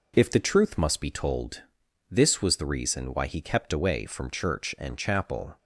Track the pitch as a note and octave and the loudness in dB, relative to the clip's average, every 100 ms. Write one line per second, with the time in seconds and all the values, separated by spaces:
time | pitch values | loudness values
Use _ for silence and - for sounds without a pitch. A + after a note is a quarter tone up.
0 | _ - A#2+ A#2+ - G3 G#3+ - D#2 - | _ 4 4 2 4 4 4 2 0 0
1 | C#2 - D2 B1+ A#1+ - - _ _ _ | -4 -4 -2 -2 -6 -12 -20 _ _ _
2 | _ F2+ D3+ - F#2+ - D2 C#2 B1 C2 | _ 4 4 4 0 0 -2 -2 -2 -4
3 | B1+ C2 C#2+ E2 - - - D2+ F#2 C2 | -4 -4 -2 -6 -2 -2 0 0 2 0
4 | G#1+ - B1+ - F2+ A#1+ - - C#2+ A#1+ | -4 -8 -8 -4 -2 -2 -6 -8 -8 -6
5 | - G2 - B1 - - | -2 -2 -2 -6 -8 -14